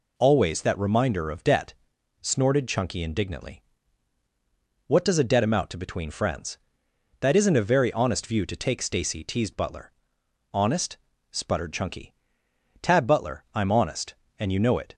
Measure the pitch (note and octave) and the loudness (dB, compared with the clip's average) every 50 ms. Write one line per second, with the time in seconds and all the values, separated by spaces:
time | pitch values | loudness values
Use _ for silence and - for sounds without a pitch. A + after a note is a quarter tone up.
0 | _ _ _ _ A#2+ C#3 D3 C#3 G2+ E2 D#2 - - B2 F#2+ F#2 G2+ G2+ G#2+ A2+ | _ _ _ _ 4 4 6 6 4 2 0 0 -2 -2 0 0 0 2 2 2
1 | C3 C3 G#2 F2+ D#2+ D#2 D2+ D#2+ _ D3 C3+ D#2+ - - - _ _ _ _ _ | 2 2 0 -2 -4 -6 -8 -2 _ 2 2 2 0 -8 -18 _ _ _ _ _
2 | _ _ _ _ - - - C3+ C3 C3 C3+ C#3+ C3 - - A2+ F#2+ E2+ - F2+ | _ _ _ _ -8 -4 0 2 2 2 2 2 0 -2 -4 -4 -4 -4 -4 -6
3 | E2 E2 D#2+ G#2+ G#2 F#2+ E2+ B1 - D2 - - _ _ _ _ _ _ _ _ | -4 -4 -2 -4 -4 -4 -6 -10 -10 -14 -16 -18 _ _ _ _ _ _ _ _
4 | _ _ _ _ _ _ _ _ _ _ _ _ _ _ _ _ _ - C3 F3 | _ _ _ _ _ _ _ _ _ _ _ _ _ _ _ _ _ 2 2 2
5 | F3 G#3 F#3 D#3+ C3+ G#2+ B2+ A#2+ A2+ G#2+ A2+ G2+ - - - F2 F2+ - - F#2+ | 4 4 2 2 2 4 4 4 4 4 2 0 0 -4 -8 -10 -10 -8 -6 -6
6 | D#2+ D2+ - - A2 F#2+ D2 A#1 - - - _ _ _ _ _ _ _ _ _ | -6 -6 -4 -2 -2 -2 -2 -4 -10 -14 -16 _ _ _ _ _ _ _ _ _
7 | _ _ _ _ - C3 D3+ G3+ G#3 G#3 E3 B2 G#2 G2 B2+ C3+ B2+ G#2+ - G#2+ | _ _ _ _ -2 2 2 4 4 4 2 2 2 2 2 2 2 2 0 0
8 | B2 B2+ G2+ - - - A2+ G#2+ F2+ - F2 - - C3+ B2 - - - - F#2 | 0 0 0 -2 -4 -2 -2 -2 -2 -2 -6 -6 -4 -4 -4 -4 -6 -4 -4 -4
9 | F2 - - E2 - - - A#2+ A2+ F#2 _ - F2 - D#2+ D2 - - _ _ | -4 -4 -6 -8 -10 -6 -4 -4 -4 -4 _ -6 -6 -6 -6 -14 -16 -18 _ _
10 | _ _ _ _ _ _ _ _ _ _ - G2+ G2+ G#2+ D3 F3+ - - - _ | _ _ _ _ _ _ _ _ _ _ -2 0 2 2 0 -2 -4 -8 -10 _
11 | _ _ _ _ _ _ - - - - G2 D#2+ E2+ D#2+ - - G2+ F2 - - | _ _ _ _ _ _ -10 -10 -4 -2 -2 -2 -2 -6 -6 -6 -6 -6 -6 -12
12 | - - _ _ _ _ _ _ _ _ _ _ _ _ _ _ - - F3+ F3 | -16 -18 _ _ _ _ _ _ _ _ _ _ _ _ _ _ 2 4 4 4
13 | B2 A2 D3+ C#3 - D#2 C2+ - _ _ _ A2 G2+ F#2+ G#2 A#2 G#2 D#2 - - | 6 4 2 2 2 -6 -10 -12 _ _ _ -2 0 4 4 4 2 2 -2 -10
14 | - - - _ _ _ _ _ G#2+ G2 F#2+ F#2+ G#2+ B2 A2 D#2 - _ - | -10 -12 -14 _ _ _ _ _ -4 -2 0 2 2 2 2 0 -2 _ -16